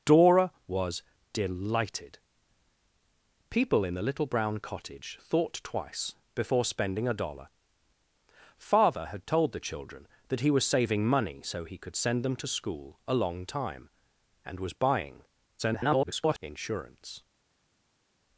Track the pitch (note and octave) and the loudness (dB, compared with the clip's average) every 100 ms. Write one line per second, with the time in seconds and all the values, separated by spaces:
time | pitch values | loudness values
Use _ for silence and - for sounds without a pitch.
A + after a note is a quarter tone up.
0 | - D#3 F3 F3+ F#3 _ - F#2 F2+ E2+ | 8 10 10 8 4 _ -6 -2 -2 -4
1 | _ _ _ - F#2+ F2+ G2+ A2+ A2 - | _ _ _ -4 -2 -2 -2 -2 -2 -8
2 | - - _ _ _ _ _ _ _ _ | -14 -20 _ _ _ _ _ _ _ _
3 | _ _ _ _ _ A#3 C4 A#2 F#2 F2+ | _ _ _ _ _ 0 4 2 2 -2
4 | A2 C#3 D3 A#2+ G#2+ G#2+ - F#2+ - C#2+ | -4 -2 -2 0 0 -4 -6 -10 -10 -14
5 | - - - D#3+ E3+ - - G#2+ C#2+ - | -14 -16 -2 0 0 -6 -6 -6 -6 -8
6 | - - _ - A2+ B2+ A#2 - G2+ F#2+ | -8 -10 _ -6 0 0 0 -2 -2 0
7 | B2 G#2+ E2+ C#2 C#2 _ _ _ _ _ | -2 -2 -4 -8 -18 _ _ _ _ _
8 | _ _ _ _ - _ - G#3 G3+ E2+ | _ _ _ _ -20 _ 2 4 4 2
9 | D#2+ G2+ - E3 D#3+ - - D2+ C2+ C#2 | -8 -10 0 2 2 0 -8 -10 -10 -16
10 | - _ _ B2 C#3+ C#3 - C3+ A2+ G#2+ | -20 _ _ 0 2 2 4 2 2 2
11 | G#2+ C3+ G2 C#2 - F2 E2 F#2 - - | 2 2 0 -8 -8 -8 -8 -12 -6 -2
12 | A#2+ A#2+ C3 B2+ C#3 - A2 D2+ C#2 - | 0 0 -2 -4 -4 -4 -4 -8 -10 -14
13 | - C3 F#2 F2 F#2 C#3+ A#2+ C2 B1 _ | -4 0 0 -4 -8 -6 -6 -8 -18 _
14 | _ _ _ _ - F#2 F#2 - C3 B2 | _ _ _ _ -14 -8 -8 0 2 2
15 | C#2+ B1+ - _ _ - A2+ A2+ C3+ C3+ | -2 -14 -20 _ _ -4 -2 0 2 2
16 | - - D#3 - D2+ - - G#2 B1 - | 2 0 0 0 -8 -10 -6 -6 -6 -16
17 | - - _ _ _ _ _ _ _ _ | -16 -16 _ _ _ _ _ _ _ _
18 | _ _ _ | _ _ _